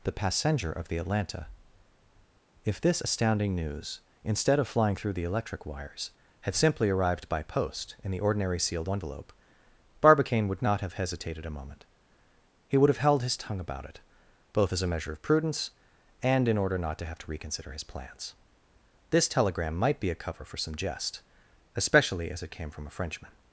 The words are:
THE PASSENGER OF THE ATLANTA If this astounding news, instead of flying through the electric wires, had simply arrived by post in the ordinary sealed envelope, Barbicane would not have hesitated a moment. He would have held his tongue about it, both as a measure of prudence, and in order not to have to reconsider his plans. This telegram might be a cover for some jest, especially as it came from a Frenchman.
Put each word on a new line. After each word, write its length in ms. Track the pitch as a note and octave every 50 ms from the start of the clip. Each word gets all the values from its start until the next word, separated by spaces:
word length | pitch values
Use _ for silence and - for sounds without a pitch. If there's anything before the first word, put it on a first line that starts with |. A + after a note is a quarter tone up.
| _
THE 80 | F#2+
PASSENGER 600 | - - G2+ F#2 - - - D3+ D#3 B2 - D#2+
OF 160 | - - F2
THE 100 | - E2
ATLANTA 480 | E2 F2 F2+ G2+ G#2 F#2+ - - E2+ D2+ - - - - - - - - _ _ _ _ _ _ - - _ _ _ _ _ _ _ _
If 160 | A2 G2+ -
this 200 | - E3+ E3+ -
astounding 540 | - - - - A#2 A2+ A2 G2+ G#2 G2+ F#2
news, 420 | F2 D#2+ D2+ D2 C#2+ - - - - _ _ _ _
instead 380 | - - G#2 - - - C#3 D3
of 80 | B2 -
flying 260 | - A#2 A2 G#2 G2
through 200 | - - G#2 F#2+
the 100 | F2+ E2+
electric 420 | E2+ F#2 A2+ - - - - -
wires, 440 | D#2+ C#2+ C#2+ C#2+ D2 - - - - _ _ _ _ _ _
had 120 | - - -
simply 340 | - - D#3+ D3 - A#2+ G2+
arrived 380 | F#2+ F#2+ F#2 F2+ F2+ E2 -
by 160 | - D#2+ D#2
post 540 | D2+ - - C#3+ G2+ C#2 - - - - - - -
in 80 | G2
the 80 | F#2+ F#2
ordinary 400 | G2+ G#2 G#2+ G#2 G2 F#2 F2+ F2
sealed 280 | - - F2+ E2 E2 F2+
envelope, 440 | G2 G2+ F2+ D2 C#2 D2 - - - _ _ _ _ _ _ _ _ _ _ _ _ -
Barbicane 460 | - D#3 D#3 C#3+ C3 - B2 A2+ G#2+
would 160 | G2 F#2+ -
not 200 | B2+ G#2+ G#2 G2
have 100 | G2+ F2+
hesitated 520 | - - F#2+ F2 F2 - - E2 D#2+ D#2+ D#2+
a 60 | E2
moment. 340 | D#2 C#2+ C2+ C#2+ C#2+ - - _ _ _ _ _ _ _ _ _ _ _ _ _ _ _ _ _
He 80 | -
would 120 | C3+ C#3 D3
have 140 | C3+ -
held 200 | C#3 D3 D3 C3+
his 140 | A#2+ B2+ -
tongue 220 | - - - G#2 F#2
about 260 | E2 C#2+ C2+ C2+ C2
it, 140 | B1+ - - - _ _ _ _ _ _ _ _ _
both 180 | - A2 G2+ -
as 120 | F#2 F2
a 100 | F#2+ F2+
measure 180 | E2+ D#2 - D#2
of 120 | D#2 -
prudence, 480 | - - D3+ D#3+ D#3 D#3+ D3 - - - _ _ _ _ _ _ _ _ _ _
and 240 | - B2+ C3+ C3 B2+
in 100 | A#2 A2
order 220 | G#2 G2 F#2+ F#2 F2+
not 180 | E2+ D#2 D#2+ -
to 60 | E2+
have 140 | D#2+ E2 -
to 120 | - -
reconsider 420 | D#2 D2 - D#2 - - - D2
his 100 | C#2+ C#2+
plans. 520 | - - - C#2+ C2 - - - - - - _ _ _ _ _ _ _ _ _ _ _ _ _ _ _
This 160 | - E3 -
telegram 480 | - - C#3+ A2+ G2 E2+ - E2 D#2 D#2+
might 240 | F2 G#2+ C3+ C#3+ -
be 120 | - F2+
a 100 | E2 -
cover 240 | - F2 E2 - -
for 120 | - -
some 200 | - - E2 D#2
jest, 460 | D2+ F#2+ F#2 C#2 - - - - - _ _ _ - _ _ _ _ _ _ _
especially 560 | G2 - - - D3+ C3 - G2 E2+ E2+ E2
as 100 | D#2+ -
it 120 | - D#2
came 180 | - - E2+ D2+
from 160 | - - D2
a 40 | D2
Frenchman. 400 | - - F#2 E2 - - - - - _ _ _